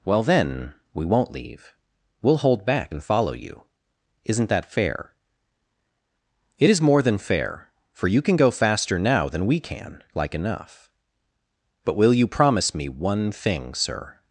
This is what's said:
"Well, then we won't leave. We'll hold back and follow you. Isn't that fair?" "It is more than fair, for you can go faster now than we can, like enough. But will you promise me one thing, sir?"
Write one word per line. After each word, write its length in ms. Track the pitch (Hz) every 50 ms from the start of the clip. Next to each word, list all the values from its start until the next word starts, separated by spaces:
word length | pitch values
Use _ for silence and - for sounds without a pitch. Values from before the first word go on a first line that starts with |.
| _
"Well, 200 | 92 101 107 113
then 500 | 139 180 165 87 69 65 64 64 69 - _ _ _ _
we 120 | 80 80
won't 260 | 85 104 123 123 -
leave. 420 | - 127 123 120 - - - - _ _ _ _ _ _ _ _ _ _
We'll 220 | - 127 156 147 -
hold 220 | 135 127 104 98
back 300 | 120 131 127 - -
and 120 | 78 73 -
follow 280 | - 107 113 113 76
you. 320 | 60 62 - - - - _ _ _ _ _ _ _ _ _ _ _ _ _
Isn't 260 | - 107 117 117 101
that 220 | 107 90 - _
fair?" 420 | - 120 104 80 - - - - _ _ _ _ _ _ _ _ _ _ _ _ _ _ _ _ _ _ _ _ _ _ _ _ _ _ _ _ _ _
"It 100 | 143 190
is 120 | 220 165
more 180 | 160 147 143 143
than 180 | 127 127 107 98
fair, 520 | - - 101 78 62 50 82 - - _ _ _ _ _
for 140 | _ - -
you 140 | 92 98 135
can 160 | 147 - 185
go 140 | 156 139 123
faster 480 | - - 120 107 107 104 - - 98 87
now 300 | 92 117 135 104 73 67
than 180 | 73 82 92
we 120 | 107 151 170
can, 440 | - - - - - 76 - - _ _ _
like 200 | - 76 73 -
enough. 560 | 78 85 110 101 - 78 - - _ _ _ _ _ _ _ _ _ _ _ _ _ _ _ _ _ _ _ _ _ _
But 120 | - -
will 160 | 104 107 117
you 140 | 123 123 120
promise 480 | - - - 147 143 123 95 - - -
me 160 | 78 71 69
one 420 | 65 67 82 98 101 104 107 104
thing, 400 | 104 - - 113 92 71 64 64
sir?" 460 | - - - - - - - - - _ _ _